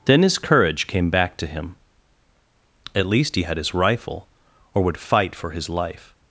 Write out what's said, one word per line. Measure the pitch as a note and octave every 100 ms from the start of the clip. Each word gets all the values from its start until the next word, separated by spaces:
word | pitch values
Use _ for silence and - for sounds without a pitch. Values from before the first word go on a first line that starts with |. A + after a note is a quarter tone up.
Then | - C#3+
his | F#3 -
courage | - D3 F2 D#2 -
came | F#2+ F2
back | F#2 F2+ -
to | D2+
him; | D#2 F2 F2+ _ _ _ _ _ _ _ _ _ _ -
at | G2+
least | F#2+ A2+ D3
he | F#2+
had | E2 D#2+
his | D#2
rifle | F2+ F#2+ A#2+ - - - _ _ _ _
or | G2+
would | F2+ D#2
fight | - G#2+ F#2
for | - E2+
his | D#2+ D#2
life. | E2+ E2+ - - _ _